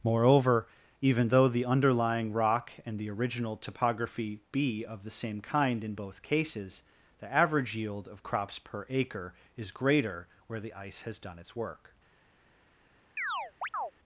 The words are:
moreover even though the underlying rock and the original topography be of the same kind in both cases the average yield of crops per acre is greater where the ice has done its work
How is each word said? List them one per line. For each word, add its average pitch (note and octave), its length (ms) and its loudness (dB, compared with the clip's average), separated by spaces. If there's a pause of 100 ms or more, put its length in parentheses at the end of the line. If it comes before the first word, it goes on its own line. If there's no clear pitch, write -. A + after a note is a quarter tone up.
moreover A#2+ 640 6 (340)
even B2 280 4
though C3 180 8
the A#2+ 180 0
underlying A#2+ 680 2
rock A2 400 2 (140)
and A2 140 -6
the G#2+ 100 -6
original A2+ 460 -4
topography G#2+ 840 -4 (120)
be B2+ 320 -2
of G#2+ 200 -12
the A2 80 -10
same G#2+ 300 -6
kind B2+ 420 0
in G#2+ 120 -6
both G2+ 260 -10
cases C#3+ 640 -4 (360)
the G#2+ 120 -12
average C#3+ 440 2
yield G#2 320 -6
of G2+ 160 -18
crops G2+ 360 -4
per - 300 -10
acre B2 440 -4 (220)
is G#2+ 160 -10
greater A2+ 560 0 (200)
where A2 120 -8
the G#2+ 140 -10
ice G2 280 -14
has A2 180 -10
done F2 200 -14
its - 180 -14
work G#2+ 400 -10 (2000)